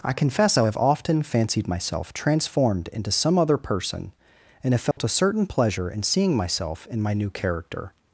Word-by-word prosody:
I 130 - -1
confess 180 +10 +3
I - - +5
have 110 -1 0
often 150 +4 +2
fancied 115 -7 -1
myself 90 0 -4
transformed 140 - 0
into 105 -1 -7
some 160 - +4
other 155 -4 +4
person, 100 -7 -5 0.5
and 130 - +2
have 120 - +2
felt 145 - -2
a 115 - 0
certain 200 +2 +2
pleasure 100 - -1
in 105 0 -7
seeing 190 - +3
myself 85 -2 -3
in 115 -3 -4
my 105 0 -1
new 105 -1 -2
character. 85 -4 -6
115 Hz, 185 wpm, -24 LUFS, 100-155 Hz, 0.5 s, I